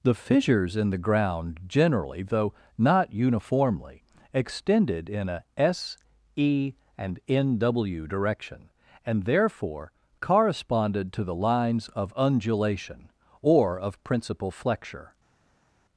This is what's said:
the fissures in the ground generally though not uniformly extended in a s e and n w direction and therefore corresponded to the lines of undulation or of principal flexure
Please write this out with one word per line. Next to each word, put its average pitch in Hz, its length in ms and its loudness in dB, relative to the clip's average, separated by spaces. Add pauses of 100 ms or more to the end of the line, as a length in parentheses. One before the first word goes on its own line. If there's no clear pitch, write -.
the 123 120 4
fissures 110 600 2
in 107 140 0
the 95 80 -2
ground 87 680 0
generally 95 560 0
though 107 300 0 (240)
not 160 360 2
uniformly 123 920 0 (300)
extended 131 760 0
in 101 200 -4
a 87 140 -6 (120)
s 175 400 0 (400)
e 143 380 0 (240)
and 95 300 -6
n 131 320 2
w 101 480 0
direction 95 640 -6 (360)
and 110 200 -2
therefore 107 680 -2 (300)
corresponded 110 920 0
to 107 140 -4
the 87 100 -4
lines 117 540 0
of 101 260 -6
undulation 107 960 0 (300)
or 127 360 4
of 98 280 -8
principal 107 480 -4
flexure - 600 -6 (840)